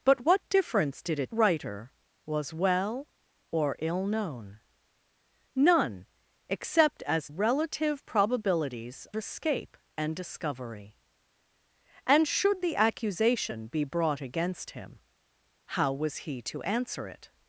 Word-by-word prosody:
But 270 -2 +5
what 365 +4 +6
difference 215 - +2
did 160 -3 -2
it 140 - -3
writer 155 - +1 0.3
was 150 0 -3
well 195 - 0 0.4
or 150 -4 +1
ill 175 +5 -1
known? 135 - -4 1.0
None, 325 +6 +4 0.4
except 315 -3 +3
as 160 -2 -1
relative 280 - 0
probabilities 175 - 0
escape 265 +6 -3 0.2
and 155 +1 -2
discovery! 125 - -7 1.1
And 300 +4 +7
should 395 +4 +2
the 345 -3 0
accusation 220 - +1
be 150 +6 -1
brought 150 -1 -1
against 165 +7 -3
him, - - -13 0.8
how 135 - +2
was 150 +3 -4
he 135 -4 -5
to - - -6
answer 235 +7 -2
it? - - -15
180 Hz, 115 wpm, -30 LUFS, 145-245 Hz, 1.1 s, And